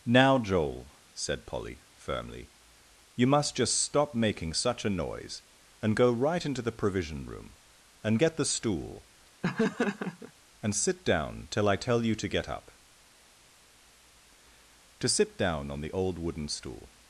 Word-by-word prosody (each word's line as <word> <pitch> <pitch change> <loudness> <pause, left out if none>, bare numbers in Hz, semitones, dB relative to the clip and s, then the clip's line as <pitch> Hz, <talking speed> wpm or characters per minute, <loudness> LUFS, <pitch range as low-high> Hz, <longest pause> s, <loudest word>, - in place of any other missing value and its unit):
"Now, 130 +2 +8
Joel," 90 - -2
said - - -4
Polly, - - -10
firmly, - - -8 0.7
"you 125 +1 +4
must 145 +1 +4
just 120 -3 +4
stop 145 -2 +2
making 100 -8 0
such 120 +7 +1
a - - +2
noise, 90 -6 -5 0.4
and 110 0 +2
go 125 +3 +6
right 150 +8 +1
into 135 -4 -3
the 115 -1 -2
provision 90 - -3
room, - - -15 0.4
and 110 +1 +2
get 160 +3 +3
the 145 -3 0
stool, - - -2 1.5
and 105 -2 -1
sit 185 - +1
down 110 0 -1
till 105 -1 +2
I 100 - +5
tell 115 +4 +1
you 110 -1 +2
to 110 - -4
get - - -2
up." - - -9 2.3
To 125 - 0
sit 210 - +4
down 80 -10 -1
on 70 +1 -7
the 75 0 -8
old 95 -2 -2
wooden 85 -2 -6
stool 75 - -8
110 Hz, 145 wpm, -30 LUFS, 90-130 Hz, 2.3 s, Now